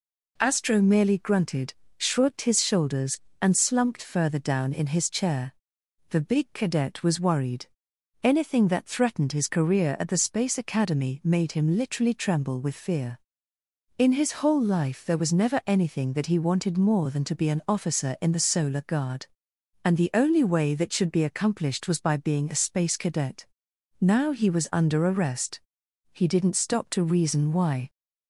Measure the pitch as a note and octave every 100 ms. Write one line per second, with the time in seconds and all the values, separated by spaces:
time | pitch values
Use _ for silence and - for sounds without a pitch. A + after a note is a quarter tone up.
0 | _ _ _ _ B3 - - G#3+ G3 G#3
1 | G3+ G3 - G3+ D#3+ C3+ C3 - - _
2 | - - C4+ - A#3+ A3 - F#3+ D3 C3+
3 | C3+ - - - F#3+ F#3 - B3 B3 A#3
4 | - F#3 D#3+ D3 - C3+ C3 C3+ D3 E3
5 | - - F#3 C#3 B2+ _ _ _ _ _
6 | _ E3 D3 C4+ D4 - G3 D#3+ C3+ -
7 | E3+ E3 F3+ D3+ B2+ B2 - _ _ _
8 | _ _ A#3+ C#4+ D4+ B3+ G3 F3+ - -
9 | B3 - C#3 D3 C#3 F3 D#3+ G3 D#3 C3+
10 | E3+ F3 - G#3 B3 - - A3 G3 D3
11 | C3 C3+ E3 E3+ D#3+ D#3 D#3 F3+ C4 -
12 | A#3+ A3+ - D#3+ C3 B2+ C#3+ - - E3
13 | B2 B2 _ _ _ _ _ _ _ -
14 | B3+ C4 D4+ - D4 D4+ G#3+ F#3 C#3 C3
15 | - E3 D#3+ E3+ A#3 C#4 - G3 E3 -
16 | C3 C#3 D3 E3+ D#3+ F#3 G3 F3 G3 G#3+
17 | D3 C#3+ C#3 D#3 D#3 D3+ - G#3 E3+ -
18 | C3+ C3 E3 E3+ - F#3 C#3+ C#3 - D#3
19 | C3 C3 - _ _ _ _ _ F3+ E3+
20 | F3 A3 D4 E4 A3+ E3+ D3 D3 E3+ -
21 | E3+ E3 D#3 - G#3+ G#3 D3 C3 - E3
22 | E3 D3+ D#3 D3 D3 D3+ - F#3+ E3+ -
23 | F3 D#3 C3+ - - _ _ _ _ _
24 | F#3 A3+ D4 B3+ G#3+ E3+ D#3+ F3 D#3+ D3+
25 | F3 F#3+ D3+ B2+ - - _ _ _ _
26 | _ - E3+ F#3 F3+ - - A#3 - -
27 | E3+ F3 D#3+ D3 D3 E3+ F3 C3 B2+ _
28 | _ _